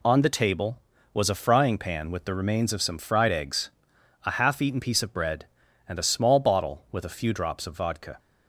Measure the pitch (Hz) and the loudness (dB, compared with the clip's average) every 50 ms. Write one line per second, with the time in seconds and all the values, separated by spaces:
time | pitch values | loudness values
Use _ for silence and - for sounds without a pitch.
0 | - 120 123 139 143 151 - - 117 101 95 85 101 110 120 - _ _ _ _ | 4 4 4 4 4 2 2 2 2 2 2 0 -2 -4 -6 -10 _ _ _ _
1 | _ _ _ 107 101 98 98 - - 123 117 131 143 127 110 95 - 92 85 78 | _ _ _ 0 0 0 -2 0 4 6 6 6 6 4 0 -2 -4 -4 -4 -4
2 | 78 80 87 90 - - 92 95 95 101 107 110 117 107 110 92 - - 85 80 | -4 -6 -6 -6 -4 -4 -4 -2 0 0 0 0 0 -2 -2 -4 -4 -4 -6 -8
3 | - - 110 107 117 110 90 78 73 69 - - - - _ _ _ _ _ _ | -4 0 2 4 4 4 2 0 -2 -4 -6 -6 -6 -8 _ _ _ _ _ _
4 | _ _ _ _ - 95 - - 123 139 139 - 143 139 127 127 113 123 113 - | _ _ _ _ -8 -6 -2 2 2 2 2 0 -4 -2 -2 -4 -4 -2 -2 -2
5 | 120 98 _ 92 82 80 80 76 - _ _ _ _ _ _ _ _ - 92 87 | -2 -2 _ -4 -2 -2 -4 -6 -10 _ _ _ _ _ _ _ _ -10 -8 -4
6 | 85 - - - 120 120 135 139 135 120 98 95 87 73 71 - _ _ - 92 | -2 -2 -2 2 4 4 4 4 4 4 2 2 0 -4 -8 -10 _ _ -8 -8
7 | 82 85 - - - 113 107 95 87 80 69 - - 90 78 - 92 85 80 - | -8 -8 -8 -4 -2 -2 -2 -2 -4 -4 -6 -6 -10 -12 -8 -6 -4 -4 -4 -6
8 | - - - - _ _ _ _ _ | -12 -16 -16 -18 _ _ _ _ _